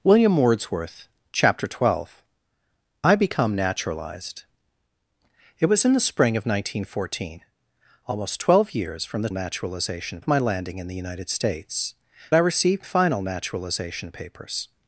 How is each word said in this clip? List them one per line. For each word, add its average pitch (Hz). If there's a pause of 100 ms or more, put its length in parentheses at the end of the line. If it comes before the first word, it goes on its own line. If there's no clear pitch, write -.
William 208
Wordsworth, 113 (240)
CHAPTER -
twelve 85 (800)
I 170
BECOME 151
NATURALIZED 87 (1120)
IT 160
was 208
in 254
the 262
spring 120
of 110
nineteen 101
fourteen, 90 (680)
almost 104
twelve 196
years 80
from 110
the 110
naturalization 90
of -
my 147
landing 92
in 90
the 92
United 90
States, - (400)
I 170
received 185
final 165
naturalization 87
papers. - (180)